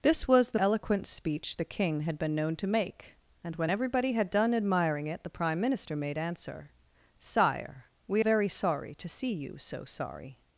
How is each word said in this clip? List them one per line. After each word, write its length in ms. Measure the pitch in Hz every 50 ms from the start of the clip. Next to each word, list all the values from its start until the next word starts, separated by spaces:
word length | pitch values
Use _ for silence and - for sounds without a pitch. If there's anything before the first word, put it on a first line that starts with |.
| -
This 240 | 277 320 - -
was 220 | - 254 254 247 -
the 80 | -
eloquent 500 | 220 190 196 214 214 - - 208 190 -
speech 500 | - - - _ 165 151 151 - - -
the 80 | - 165
King 360 | _ - - 202 165 156 147
had 180 | 151 170 151 151
been 160 | 160 156 156
known 200 | 151 156 160 160
to 100 | - -
make, 480 | 190 208 226 185 - - - - - - _ _ _ _ _ -
and 120 | 170 160
when 160 | 160 165 160
everybody 440 | 190 214 254 254 240 254 247 269 240
had 180 | 226 202 180
done 220 | - 202 220 233 233
admiring 540 | 233 208 202 185 180 170 160 147 147 147
it 160 | 151 165 - -
the 60 | 170
Prime 320 | - - 175 160 160 165
Minister 340 | 208 262 269 - - - 156
made 220 | 147 143 143 147
answer: 520 | 156 160 170 170 - - 143 135 151 143 147 _ _ _ _ _ _ _ _ _ _
'Sire, 680 | - - - 233 196 151 131 - - - - 131 - _ _ _ _
we 160 | - 196 214
very 300 | 220 220 220 214 202 196
sorry 460 | - - - 185 151 139 - - -
to 140 | - - 170
see 240 | - - - 254 214
you 240 | 156 139 - -
so 280 | - - - - - -
sorry. 540 | - - - 139 - 69 73 82 135 131 _ _ _ _